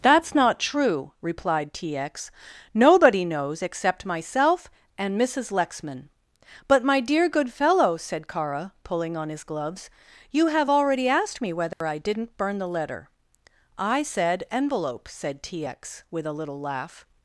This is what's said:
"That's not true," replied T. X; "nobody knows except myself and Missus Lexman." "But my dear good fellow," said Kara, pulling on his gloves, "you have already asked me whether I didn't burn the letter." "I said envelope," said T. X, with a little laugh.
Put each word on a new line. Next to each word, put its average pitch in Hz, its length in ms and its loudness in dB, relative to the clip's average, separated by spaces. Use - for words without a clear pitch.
"That's 311 320 4
not 254 260 4
true," 185 520 -2
replied 165 520 -4
T. 156 220 -8
X; - 360 -8
"nobody 254 500 8
knows 156 380 -4
except 185 420 -2
myself 262 640 0
and 196 180 -4
Missus 247 360 -2
Lexman." 147 580 -4
"But 269 160 6
my 269 160 4
dear 302 260 2
good 294 240 0
fellow," 285 460 2
said 160 320 -8
Kara, 156 420 -4
pulling 170 320 -2
on 156 120 -6
his 151 140 -10
gloves, 156 460 -8
"you 320 160 4
have 302 240 2
already 277 400 2
asked 339 320 0
me 208 100 -2
whether 165 360 -4
I 156 100 -4
didn't 214 400 -4
burn 202 220 -2
the 185 80 -4
letter." 160 420 -6
"I 233 280 -2
said 185 480 -2
envelope," 220 560 -2
said 139 340 -8
T. 160 240 -8
X, - 480 -12
with 160 140 -6
a 151 100 -6
little 147 240 -8
laugh. 143 460 -8